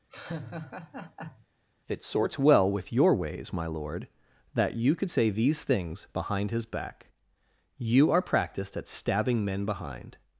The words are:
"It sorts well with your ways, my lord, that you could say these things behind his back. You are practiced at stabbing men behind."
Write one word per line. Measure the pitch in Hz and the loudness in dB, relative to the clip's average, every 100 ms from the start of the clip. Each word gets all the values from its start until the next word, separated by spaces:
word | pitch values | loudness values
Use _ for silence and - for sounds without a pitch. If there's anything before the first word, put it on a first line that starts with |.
| _ - - 170 - 170 165 180 170 269 165 - 165 - _ _ _ _ - | _ -16 -10 -8 -8 -10 -10 -14 -14 -14 -14 -14 -14 -14 _ _ _ _ -8
"It | 98 | -8
sorts | - 107 110 - | -2 0 0 4
well | 139 123 95 | 6 6 6
with | 98 - | 0 -2
your | 113 180 | 2 4
ways, | 113 78 85 67 | 4 0 -6 -6
my | 87 82 | -4 -2
lord, | 78 73 85 127 _ _ _ _ | -4 -6 -8 -10 _ _ _ _
that | 120 101 | -2 0
you | 113 120 170 | 2 2 2
could | 185 | 0
say | - 113 | 2 2
these | 101 123 156 | 4 0 0
things | - 113 85 87 - | 0 0 0 -8 -6
behind | 90 85 98 104 | -6 -2 -2 0
his | 117 113 | -2 -4
back. | 80 - - - _ _ _ _ _ _ _ | -6 -8 -12 -20 _ _ _ _ _ _ _
You | 113 123 156 | 4 6 6
are | 170 | 4
practiced | - 131 85 - 98 - | 2 0 0 -4 -6 -6
at | - | -8
stabbing | - - 101 113 117 | -4 0 2 2 2
men | 101 98 101 | 0 -2 -2
behind." | 98 78 62 - - _ | -4 -6 -10 -12 -18 _